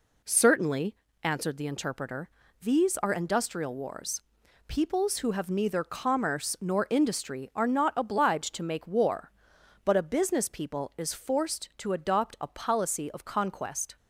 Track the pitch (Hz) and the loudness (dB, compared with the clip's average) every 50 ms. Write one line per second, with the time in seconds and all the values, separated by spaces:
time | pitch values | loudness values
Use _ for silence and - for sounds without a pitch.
0 | _ _ _ _ _ - - - - 233 277 - 180 151 139 135 160 208 - _ | _ _ _ _ _ 0 2 6 6 6 6 6 2 0 0 0 -2 -2 -4 _
1 | _ _ _ _ - 165 151 139 - 160 143 143 147 147 143 - - 143 131 - | _ _ _ _ -2 -2 -2 0 -2 -6 -4 -4 -6 -6 -6 -4 -4 -6 -4 -4
2 | 139 - 127 135 170 _ _ _ _ _ _ _ - 214 262 311 359 381 - - | -8 -6 -6 -8 -8 _ _ _ _ _ _ _ -2 2 4 4 4 4 2 0
3 | - 196 - 175 175 170 196 233 240 - - 175 156 131 123 135 139 - - - | 0 0 0 0 0 0 0 0 0 -2 -4 -4 -4 -4 -4 -6 -8 -8 -10 -10
4 | - - - - _ _ _ _ _ - _ _ _ - - 285 320 - - 370 | -8 -8 -8 -8 _ _ _ _ _ -20 _ _ _ -4 0 0 0 2 2 0
5 | 392 415 - - - 233 190 196 185 175 185 196 214 214 185 180 165 _ - - | 2 2 0 0 0 0 0 0 -2 -2 0 0 0 2 0 -2 -2 _ -8 -2
6 | - 254 262 262 226 160 139 151 - - - - 196 180 185 196 - - 226 277 | 0 0 2 2 2 0 0 -2 -2 -6 -6 -4 -2 0 0 0 2 2 4 4
7 | 302 247 185 - - - 135 131 135 - _ - 226 240 254 277 294 311 - - | 4 4 2 -4 -6 -6 -8 -8 -8 -8 _ 0 0 2 2 2 2 2 0 -2
8 | 254 208 208 277 294 240 165 156 - - - - 170 165 160 160 - 170 180 233 | -2 0 2 2 4 4 2 0 -4 -8 -8 -6 -4 -4 -4 -4 -6 -2 2 2
9 | 226 151 - - - - _ _ _ _ _ _ - - _ _ _ 196 196 190 | 4 4 2 -2 -8 -16 _ _ _ _ _ _ -20 -20 _ _ _ 4 4 4
10 | 170 156 240 302 381 359 359 277 214 - - - 151 147 - 143 139 - _ - | 2 2 0 2 2 2 2 0 0 -2 -4 -8 -8 -6 -4 -6 -6 -6 _ -8
11 | 165 - - - - - 262 285 320 320 - - - - _ - - 208 190 170 | -6 -6 -6 -8 -4 0 0 0 2 0 -4 -8 -8 -14 _ -8 -4 -4 -4 -2
12 | 156 - 190 202 226 - - _ - - _ - - - 233 226 190 - - - | 0 2 2 2 2 0 -6 _ -10 -10 _ -6 0 0 2 2 2 0 -2 -4
13 | 147 147 - 165 - - - 208 202 190 - - - 110 147 - - - - _ | -6 -8 -8 -10 -14 -4 -2 0 0 0 -4 -6 -8 -6 -6 -6 -8 -8 -10 _
14 | _ | _